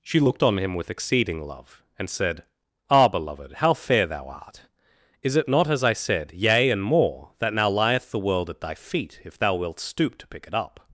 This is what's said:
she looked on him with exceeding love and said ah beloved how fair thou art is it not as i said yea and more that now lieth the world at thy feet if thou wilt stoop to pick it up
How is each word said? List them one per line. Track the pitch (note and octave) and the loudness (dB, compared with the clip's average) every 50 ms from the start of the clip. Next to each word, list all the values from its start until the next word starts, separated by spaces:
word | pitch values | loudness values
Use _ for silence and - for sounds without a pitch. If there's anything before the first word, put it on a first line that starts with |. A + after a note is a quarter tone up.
she | _ - - D#3+ | _ 0 2 4
looked | C#3+ B2+ C3 - | 4 4 2 2
on | C#3+ B2 G2+ G2 | 2 2 2 0
him | F#2+ F#2+ F#2 | -2 -4 -4
with | F2 E2+ - | -6 -6 -8
exceeding | - - - - C3 B2+ A2+ - E2+ D#2+ | -8 -10 -4 0 0 0 0 0 -4 -8
love | D2+ C#2+ C#2 C2+ - _ - _ _ _ _ - | -8 -10 -12 -14 -18 _ -20 _ _ _ _ -12
and | G2 - | -10 -10
said | - - G2 F2 E2+ E2+ - _ _ _ _ _ _ _ _ _ | -4 -4 -2 -4 -4 -6 -12 _ _ _ _ _ _ _ _ _
ah | C#3 C3+ C3 A2+ | 6 8 8 6
beloved | F#2 F2 D#2 D2 D2+ C#2+ C#2+ - - | 4 0 -4 -6 -10 -12 -14 -18 -6
how | - - E3 D#3+ | 0 0 0 0
fair | - - - C3 A2+ F#2+ | 0 0 0 2 2 2
thou | D#2+ D#2 D2 C2+ C2+ | 0 -4 -10 -10 -12
art | C2+ - - - - - - _ _ _ _ _ _ _ _ _ _ _ | -14 -16 -18 -20 -20 -20 -20 _ _ _ _ _ _ _ _ _ _ _
is | - C3+ C3 | -4 0 0
it | D#3 C#3 - | 0 0 2
not | C3 D3+ F3 D#3 | 2 2 2 2
as | D3+ B2+ B2+ | 0 2 2
i | A#2+ | 0
said | A2 - - - G#2 E2 D2+ D#2 | 0 0 -2 -2 -2 -2 -2 -8
yea | E2 F2+ G#2 A2 A2 A#2 C3 C3+ | -6 -2 2 2 4 4 4 2
and | A2+ G2 | 0 0
more | G2 A2 D3+ E3+ B2+ D#2+ C2 C#2 C#2+ - _ _ | 0 0 2 2 2 0 -2 -8 -18 -20 _ _
that | A#2 A2 | -4 -2
now | G#2+ A2 G#2+ G#2 | 0 2 2 2
lieth | G2 G#2 G#2+ A2+ B2 C3 - - | 2 2 2 2 2 0 -4 -6
the | - G#2+ | -6 -2
world | F#2+ G2 F#2+ F2+ F2+ E2+ | 0 0 0 0 -2 -4
at | F2 _ | -8 _
thy | - D#2+ D#2+ | -8 -10 -10
feet | - - - - E3+ - - - - - | -10 -10 -6 -6 -6 -6 -6 -14 -18 -20
if | F2 - _ | -20 -6 _
thou | A2 G2+ F#2+ | 0 0 0
wilt | F2 F2+ E2+ D#2+ - | 0 -2 -6 -6 -8
stoop | - - - - E3 B2 - - | -12 -10 -2 -2 -2 -2 -2 -10
to | - _ | -20 _
pick | - E2 - - | -18 -18 -12 -6
it | F2 | -6
up | A2 F#2+ - _ - _ _ | -6 -6 -6 _ -20 _ _